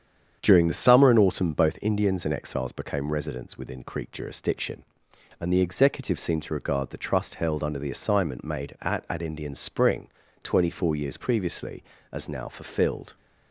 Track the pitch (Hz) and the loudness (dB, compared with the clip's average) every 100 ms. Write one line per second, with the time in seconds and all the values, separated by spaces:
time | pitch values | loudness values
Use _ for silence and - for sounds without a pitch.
0 | _ _ _ _ - 92 82 85 - 127 | _ _ _ _ 6 6 6 4 6 8
1 | 139 117 98 - 87 76 80 - 110 104 | 8 6 4 2 -2 2 2 2 -2 0
2 | 101 95 78 73 - 65 65 - - 73 | 0 0 -2 -4 -4 -4 -4 -8 -6 -4
3 | 73 76 73 62 58 - 64 65 - - | -2 -2 -4 -8 -10 -12 -10 -10 -8 -8
4 | 64 - 55 - - - - - - _ | -8 -10 -8 -4 -2 -2 -4 -8 -14 _
5 | _ _ _ - 87 90 90 - 139 - | _ _ _ -6 2 2 2 4 2 2
6 | - 90 - 80 - 76 - 69 67 - | -4 -2 0 -2 -2 -4 -2 -2 -4 -8
7 | - 95 - - 82 78 82 71 69 65 | -2 -2 -2 -4 -2 0 -2 -4 -6 -4
8 | - 104 85 65 76 76 71 - 87 98 | 0 0 0 -4 -6 -6 -6 -6 -4 -4
9 | - 80 82 78 73 69 - - 123 62 | -4 -4 -4 -4 -6 -6 -8 0 2 2
10 | - _ _ _ - 98 87 - 87 78 | -8 _ _ _ 0 2 2 0 -2 0
11 | 71 - - 117 90 - 53 50 - - | -4 -4 -2 -2 -2 -6 -10 -12 -18 -20
12 | _ 73 - 69 55 - - - 82 55 | _ -8 -6 -8 -8 -12 -8 0 0 0
13 | - _ _ _ _ | -12 _ _ _ _